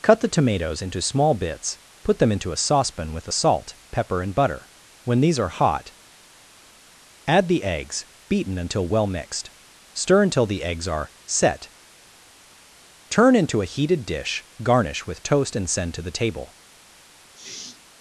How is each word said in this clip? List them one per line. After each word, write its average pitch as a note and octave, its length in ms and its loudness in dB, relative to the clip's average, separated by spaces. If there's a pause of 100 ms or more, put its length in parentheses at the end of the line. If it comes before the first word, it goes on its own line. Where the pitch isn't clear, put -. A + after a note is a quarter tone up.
Cut A3 200 6
the A#3+ 60 -2
tomatoes F#2 540 0
into F#2+ 180 -6
small C#3+ 360 0
bits, F2 420 -6 (240)
put G#3 160 0
them A#2+ 140 4
into F#2+ 200 -2
a D2+ 60 -4
saucepan F2 560 -2
with D#2+ 120 -8
the F2 80 -6
salt, G#2 440 0 (160)
pepper F#2+ 300 -2
and F#2+ 120 -6
butter; G2+ 380 -2 (320)
when B2 160 2
these D3+ 180 4
are G2+ 120 -2
hot F2+ 420 0 (1400)
add F3 220 4
the D#3+ 160 0
eggs, D2 400 -4 (240)
beaten C3 280 -2
until F2 300 -2
well G#2 200 2
mixed, - 440 -8 (400)
stir G3 320 4
until D3 220 2
the G2 180 -4
eggs E2+ 240 -4
are D#2 240 -4 (140)
"set," - 420 0 (1400)
turn B3+ 260 6
into D#3+ 260 2
a F#2 60 -2
heated D3+ 380 -2
dish, - 400 -6 (180)
garnish A2 420 2
with E2+ 160 -10
toast C#3+ 320 0
and F#2+ 160 -4
send F2 240 -2
to - 80 -10
the E2+ 140 -8
table. A2 400 -4 (1500)